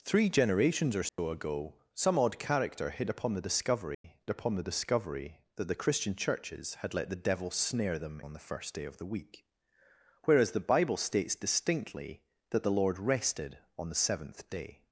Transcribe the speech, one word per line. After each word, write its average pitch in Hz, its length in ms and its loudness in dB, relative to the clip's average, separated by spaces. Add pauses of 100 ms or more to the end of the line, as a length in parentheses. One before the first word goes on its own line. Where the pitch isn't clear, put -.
Three 208 260 4
generations 127 640 4
or 92 80 0
so 82 260 -4
ago 76 460 -4 (180)
some 180 240 2
odd 120 220 4
character 123 500 -2
hit - 180 -4
upon 110 280 -2
the 92 120 -4
discovery 90 680 -2 (100)
upon 104 300 -2
the 90 120 -4
discovery 82 720 -4 (140)
that 92 120 -4
the 90 140 -2
Christian 107 320 0
churches - 640 -4
had - 180 -6
let 87 160 -2
the 95 60 -4
devil 90 340 -2
snare 101 480 -2
them 76 240 -8
on 76 140 -12
the 76 40 -12
first - 360 -8
day 73 100 -6
of 69 120 -10
the 85 80 -8
week, - 400 -8 (800)
whereas 139 260 8
the 104 100 0
Bible 131 380 4
states - 360 0
distinctly - 840 -2 (300)
that 113 120 2
the 104 80 2
Lord 95 280 2
"rested 98 600 -2 (200)
on 82 100 -4
the 80 60 -6
seventh - 560 -2
day". - 300 -10 (100)